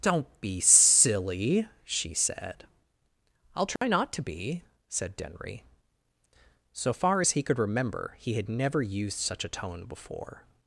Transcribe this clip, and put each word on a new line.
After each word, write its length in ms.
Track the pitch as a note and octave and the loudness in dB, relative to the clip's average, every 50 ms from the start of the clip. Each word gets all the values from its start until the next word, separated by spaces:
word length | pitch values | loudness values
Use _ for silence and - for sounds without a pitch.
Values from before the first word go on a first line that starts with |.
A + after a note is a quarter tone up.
"Don't 400 | - G3+ F3 D#3+ C#3 - - _ | 2 2 0 0 -2 -4 -12 _
be 180 | - G2+ F#2+ F2+ | -6 -6 -4 2
silly!" 1080 | - - - - - - - - - B2+ G#2 G2 F2+ F#2+ F2+ F#2 G2+ B2 F3+ A3 A3 - - _ _ | 6 8 10 10 10 8 8 8 6 6 4 0 0 -2 -2 -2 0 2 2 0 0 -2 -12 _ _
she 320 | - - - - E2 - | -6 -4 -4 -4 -4 -2
said. 500 | - - - - - G2+ F#2 - - - _ _ _ _ _ _ _ _ _ _ _ _ _ _ _ _ _ - | -2 -2 -2 -2 -6 -10 -10 -12 -14 -18 _ _ _ _ _ _ _ _ _ _ _ _ _ _ _ _ _ -4
"I'll 120 | - G3 | -4 -2
try 200 | - - - A#3+ | -2 -2 -4 0
not 240 | B3 G3 F3 B3+ - - | 2 2 2 0 -2 -4
to 100 | - C3+ | -8 -6
be," 400 | - D#2 E2+ F#2 B2 E3+ F3 - _ _ _ _ _ | -6 -8 -6 -6 -6 -6 -8 -10 _ _ _ _ _
said 260 | - - F#2+ F#2 G2 | -6 -6 -6 -6 -8
Denry. 480 | - E2 - - - - - G2+ - - - _ _ _ _ _ _ _ _ _ _ _ _ _ - - - _ _ _ _ _ | -10 -12 -12 -10 -12 -12 -12 -12 -14 -18 -20 _ _ _ _ _ _ _ _ _ _ _ _ _ -20 -20 -20 _ _ _ _ _
So 180 | - - C3 | -4 -2 -2
far 300 | A#2 - - F3+ G3 F#3+ | -2 2 2 2 2 4
as 120 | F3 - | 2 2
he 120 | - D3 C3+ | 0 0 0
could 160 | - C#3 A#2+ | 0 0 0
remember, 560 | G#2+ G#2 G#2 B2 C3 A2+ - G1+ G1+ - - | 0 0 0 -2 -2 -2 -4 -6 -10 -10 -12
he 180 | - - B2 A2 | -8 -6 -4 -4
had 120 | A2 G2+ | -2 -4
never 340 | G#2 A2 A#2+ C3+ C#3 C#3+ D#3 | -4 -4 -2 -2 0 0 -2
used 380 | B2+ G2+ G2 G2 G#2 G2+ - - | -2 -2 -2 -4 -4 -4 -4 -6
such 240 | - - G#2+ - - | -6 -6 -6 -6 -8
a 100 | G2 | -8
tone 340 | - - - F#2 F2 E2+ F#2 | -8 -8 -8 -8 -10 -10 -12
before. 580 | - - - - - - - - - - - - _ _ _ _ | -12 -14 -16 -12 -12 -10 -10 -10 -12 -14 -18 -20 _ _ _ _